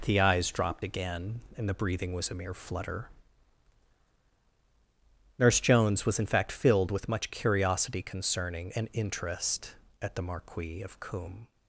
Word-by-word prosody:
The 105 -2 +3
eyes 95 -3 +5
dropped - - -2
again 95 +5 -5 0.2
and 110 -5 -3
the 95 - 0
breathing 90 -2 -3
was 90 -1 -2
a - - -6
mere 90 0 -8
flutter. - - -7 2.3
Nurse 120 -2 +8
Jones 110 -6 +5
was 110 - +2
in 110 - 0
fact - - +2
filled 95 -3 +4
with 100 -1 -3
much 110 -1 -2
curiosity 95 -4 +1
concerning 90 -1 -2
and 115 -1 -3
interest 110 -5 -2 0.3
at - - -6
the 95 - -4
Marquis 85 0 -8
of 95 - -13
Coombe. 95 +6 -10
95 Hz, 145 wpm, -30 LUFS, 90-105 Hz, 2.3 s, Nurse